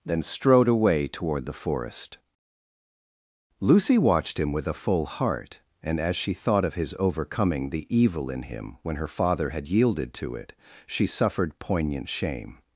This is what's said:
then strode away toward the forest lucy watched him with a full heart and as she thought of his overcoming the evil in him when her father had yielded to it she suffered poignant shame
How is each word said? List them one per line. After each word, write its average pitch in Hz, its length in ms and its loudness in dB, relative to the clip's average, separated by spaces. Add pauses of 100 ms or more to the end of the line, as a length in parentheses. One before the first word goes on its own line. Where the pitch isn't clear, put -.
then 82 180 0
strode 127 440 6
away 101 400 4
toward 73 380 -4
the 69 80 -8
forest 64 640 -6 (1400)
lucy 190 380 6
watched 98 420 2
him 73 120 0
with 73 160 -2
a 80 60 -2
full 87 320 0
heart 71 560 -6 (220)
and 80 160 -2
as 85 160 -2
she - 180 -4
thought 101 320 0
of 78 100 -4
his 76 240 -4
overcoming 78 720 0
the 78 160 -6 (100)
evil 85 340 2
in 65 140 -6
him 55 380 -10
when 80 140 -4
her 78 120 -4
father 82 420 0
had 71 180 -6
yielded 90 480 0
to 62 200 -8
it 53 180 -12 (340)
she - 180 0
suffered 95 540 0
poignant 76 500 -2
shame 60 520 -6 (140)